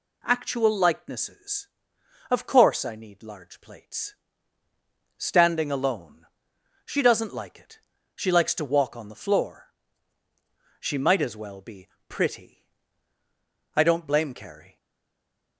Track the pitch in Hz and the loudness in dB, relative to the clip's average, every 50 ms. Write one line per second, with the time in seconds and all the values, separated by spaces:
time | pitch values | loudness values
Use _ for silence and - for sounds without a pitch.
0 | _ _ _ _ - - 247 - - - - 240 226 220 214 202 185 175 160 - | _ _ _ _ -2 -2 -2 -2 -2 -8 -2 2 2 2 2 4 2 2 2 0
1 | _ - 131 - - - 90 _ _ - - - - _ _ _ _ _ _ _ | _ -10 -8 -8 -8 -10 -12 _ _ -10 -10 -10 -10 _ _ _ _ _ _ _
2 | _ _ _ _ - - 247 233 - - - 262 214 156 - - - 123 110 110 | _ _ _ _ -2 -2 -2 -2 -2 4 6 8 8 8 4 0 -6 -8 -8 -10
3 | 113 107 101 _ 107 107 104 95 90 _ - _ - - 101 80 _ _ - - | -14 -16 -18 _ -14 -14 -14 -14 -16 _ -20 _ -18 -18 -18 -18 _ _ -10 -10
4 | - - - _ _ _ _ _ _ _ _ _ _ _ _ _ _ _ _ _ | -10 -10 -14 _ _ _ _ _ _ _ _ _ _ _ _ _ _ _ _ _
5 | _ _ _ _ - - - 180 170 170 170 160 156 147 143 135 131 135 120 98 | _ _ _ _ -10 2 4 4 4 4 2 -2 -2 -2 -2 0 0 -2 -2 -4
6 | 82 76 73 80 82 _ _ _ _ _ _ _ _ _ _ _ _ - - 285 | -10 -18 -20 -20 _ _ _ _ _ _ _ _ _ _ _ _ _ -6 -4 2
7 | 240 247 226 190 226 196 131 120 101 95 _ - - _ - _ _ _ _ _ | 4 4 4 4 -2 -6 -6 -8 -10 -10 _ -20 -20 _ -20 _ _ _ _ _
8 | _ _ _ - - 185 175 175 165 - - - 151 120 135 143 135 - - 120 | _ _ _ -4 -2 2 4 4 2 2 -2 -6 -2 0 2 2 2 0 -4 -14
9 | 107 104 107 - - 196 202 180 123 92 82 - - _ _ _ _ _ _ _ | -12 -12 -14 -10 -2 2 2 2 2 -2 -8 -18 -20 _ _ _ _ _ _ _
10 | _ _ _ _ _ _ _ _ _ _ _ _ _ _ _ _ - - 147 135 | _ _ _ _ _ _ _ _ _ _ _ _ _ _ _ _ -8 -6 -4 0
11 | 135 160 190 185 147 123 107 107 107 101 101 98 92 - 104 95 90 _ _ _ | 2 2 2 2 0 -4 -4 -10 -12 -12 -12 -14 -14 -14 -16 -16 -18 _ _ _
12 | _ _ - - 185 151 - - 92 - _ _ _ _ _ _ _ _ _ _ | _ _ -2 -2 -2 -2 -2 -8 -18 -20 _ _ _ _ _ _ _ _ _ _
13 | _ _ _ _ _ _ _ _ _ _ _ _ _ _ _ 151 156 165 165 170 | _ _ _ _ _ _ _ _ _ _ _ _ _ _ _ 4 4 4 4 2
14 | 160 143 143 151 160 143 123 - 107 90 76 76 76 82 _ _ _ _ _ _ | 0 0 0 0 0 0 -8 -12 -14 -14 -16 -16 -20 -20 _ _ _ _ _ _
15 | _ _ _ _ _ _ _ _ _ _ _ | _ _ _ _ _ _ _ _ _ _ _